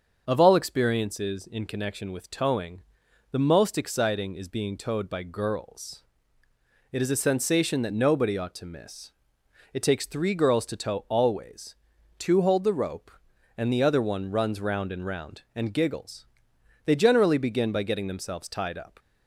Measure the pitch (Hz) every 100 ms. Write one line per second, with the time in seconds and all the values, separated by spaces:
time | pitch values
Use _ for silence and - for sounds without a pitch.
0 | _ _ - 127 175 185 - 131 120 117
1 | 107 - 101 98 - 110 104 104 101 -
2 | 98 90 - - 139 117 85 90 _ _
3 | _ _ _ 131 139 170 214 - - -
4 | 113 101 98 90 92 113 101 98 - 110
5 | 95 92 90 92 104 101 60 - - -
6 | _ _ _ _ _ _ _ _ _ 131
7 | 127 135 143 131 - 165 165 143 113 104
8 | 135 151 117 98 90 - 87 82 55 -
9 | - _ _ _ _ _ _ 131 - 135
10 | - 143 185 185 147 117 - 110 - 101
11 | _ 113 123 95 58 - - _ _ _
12 | _ _ - 185 185 190 202 170 95 80
13 | _ _ _ _ _ - 117 123 143 143
14 | 107 98 95 104 113 101 101 101 95 90
15 | 92 92 76 - _ 117 113 123 160 95
16 | - - _ _ _ _ _ _ - 143
17 | 220 247 190 147 127 117 113 107 104 104
18 | 98 92 - 87 - - 90 87 - _
19 | _ _